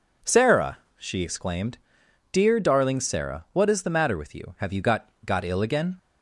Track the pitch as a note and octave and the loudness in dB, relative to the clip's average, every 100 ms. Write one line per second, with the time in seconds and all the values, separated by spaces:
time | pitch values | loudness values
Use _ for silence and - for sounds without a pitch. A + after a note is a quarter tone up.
0 | _ _ - A3+ B3+ C#3+ C#2 - _ _ | _ _ 2 4 6 4 2 -8 _ _
1 | - F#2+ E2 - F#2 F2 A2 - _ _ | -8 -6 -6 -6 -6 -4 -4 -8 _ _
2 | _ _ _ F#3 G#3 A#3 F3 C#3 C3 C3 | _ _ _ 2 2 2 2 2 2 0
3 | - E2+ C#2 D2 - - G3+ G#3+ F#3 E3 | -4 -4 -4 -8 -6 0 2 0 0 0
4 | D3+ F2 D2 E2 - - G2 G2 G#2 G#2+ | 0 -2 -6 -14 -16 -8 -6 -2 0 0
5 | - _ - F#2+ F2+ F#2 A2 D3 F3 F#3 | -4 _ -4 -4 -2 -2 -2 -2 -4 -6
6 | _ _ | _ _